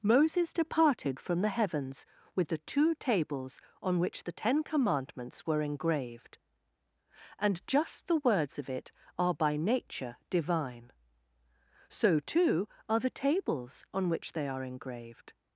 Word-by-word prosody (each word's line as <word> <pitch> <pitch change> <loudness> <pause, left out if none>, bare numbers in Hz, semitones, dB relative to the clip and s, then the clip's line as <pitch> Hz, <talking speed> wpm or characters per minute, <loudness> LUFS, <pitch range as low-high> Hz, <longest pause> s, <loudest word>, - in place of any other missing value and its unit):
Moses 310 - +5
departed 305 - +3
from 175 0 -1
the 210 0 +1
heavens 150 - -2 0.3
with 180 -4 +1
the 160 - -1
two 295 - +2
tables 150 - -1 0.2
on 180 -2 +2
which 175 - -1
the 175 - -5
Ten 260 - +1
Commandments 145 - -1
were 155 -1 +1
engraved, 145 -5 -3 1.0
and 200 -4 0
just 290 +4 +1
the 340 - +4
words 220 - +2
of 145 - -6
it 130 -1 -6 0.3
are 180 -1 +3
by 150 -2 +2
nature 150 - -1
Divine, 150 -9 -1 1.0
so 160 - +4
too 210 - +2 0.2
are 225 +1 +4
the 255 +2 0
tables 270 - -1
on 190 -2 +1
which 165 - -2
they 150 -3 -2
are 130 -1 -4
engraved. 125 -2 -10
170 Hz, 140 wpm, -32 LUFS, -, 1.0 s, Moses